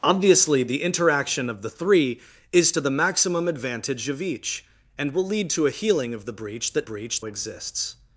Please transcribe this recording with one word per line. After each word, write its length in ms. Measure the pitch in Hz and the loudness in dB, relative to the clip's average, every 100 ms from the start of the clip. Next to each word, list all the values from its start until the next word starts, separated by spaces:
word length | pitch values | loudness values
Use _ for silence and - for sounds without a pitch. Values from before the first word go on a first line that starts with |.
Obviously, 600 | 143 190 196 160 - 139 | 2 4 6 6 6 2
the 200 | 123 139 | 2 -2
interaction 640 | 175 170 170 143 135 - 123 | -2 2 2 2 0 -4 -4
of 120 | 104 | -6
the 80 | 107 | -10
three 500 | - 175 190 131 120 - - _ | -6 4 4 4 -4 -12 -20 _
is 200 | 180 165 | 4 4
to 120 | 160 | 2
the 100 | 139 | 0
maximum 580 | 139 175 180 190 170 175 | 2 0 2 0 0 -2
advantage 600 | 147 123 120 - 123 113 | -2 -6 -6 -4 -4 -4
of 120 | 139 | -4
each 440 | 190 117 - - _ _ _ - | -4 -4 -6 -10 _ _ _ -6
and 160 | 143 | -2
will 120 | 151 | -2
lead 240 | 190 214 175 | 0 -2 0
to 160 | - 147 | 2 0
a 40 | |
healing 420 | - 214 175 120 | 2 0 2 0
of 120 | 113 | -6
the 80 | 101 | -8
breach 400 | 107 104 117 - | -10 -10 -6 -2
that 160 | 151 | -4
breach 400 | 147 104 113 - | -4 -10 -6 -6
exists." 720 | 110 104 110 90 - - - - _ | -6 -8 -10 -10 -10 -8 -8 -10 _